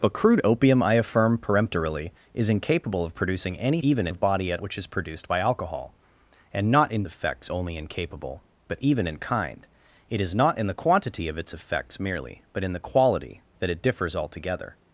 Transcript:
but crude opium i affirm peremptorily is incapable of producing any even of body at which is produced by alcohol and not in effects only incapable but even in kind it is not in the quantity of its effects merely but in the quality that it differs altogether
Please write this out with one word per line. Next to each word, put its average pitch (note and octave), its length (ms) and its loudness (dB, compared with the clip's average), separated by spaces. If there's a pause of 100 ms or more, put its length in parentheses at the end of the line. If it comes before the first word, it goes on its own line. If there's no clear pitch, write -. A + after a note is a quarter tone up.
but G#2 120 2
crude A3+ 300 4
opium B2+ 380 6
i G#2 140 4
affirm A2+ 420 4
peremptorily F2 720 0 (220)
is A2 160 0
incapable G#2 560 0
of E2 80 -10
producing F#2 440 -2
any C3+ 240 -2
even B2 280 2
of F2 140 -4
body F#2+ 280 2
at F2 120 -2
which G2 160 -8
is G2+ 100 -6
produced D#2+ 420 -8
by F2+ 100 0
alcohol E2 560 -4 (580)
and G2+ 200 0
not D3 180 4
in G#2+ 140 -2
effects - 460 -6
only F2 280 -4
incapable D#2 680 -8 (240)
but G2+ 120 -4
even B2 280 2
in D#2 80 -4
kind F2 500 -4 (420)
it A2 120 -2
is F2+ 120 0
not C#3 260 2
in G#2 100 0
the F#2 120 -6
quantity D#3 460 0
of D#2 120 -6
its - 140 -8
effects - 460 -6
merely E2+ 440 -6 (100)
but F#2+ 100 -4
in F#2 100 -2
the F2 60 -6
quality F#2+ 600 2 (180)
that F2+ 120 -2
it E2+ 120 -4
differs F#2 320 0
altogether F2 600 -6 (160)